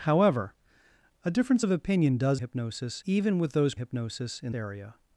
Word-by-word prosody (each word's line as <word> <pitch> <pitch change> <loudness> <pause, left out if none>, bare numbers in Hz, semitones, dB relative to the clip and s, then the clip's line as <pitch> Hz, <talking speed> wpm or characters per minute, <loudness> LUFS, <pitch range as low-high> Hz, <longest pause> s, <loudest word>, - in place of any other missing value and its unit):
However, 150 - +4 0.7
a 175 - -1
difference 245 +5 +3
of 220 -3 +1
opinion 170 -6 +2
does 135 +1 +2
hypnosis 120 -1 -6
even 200 -1 +2
with 160 -6 -1
those 145 -3 +2
hypnosis 120 -1 -7
in 125 -1 -6
area. 105 -2 -9
135 Hz, 150 wpm, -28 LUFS, 120-185 Hz, 0.7 s, However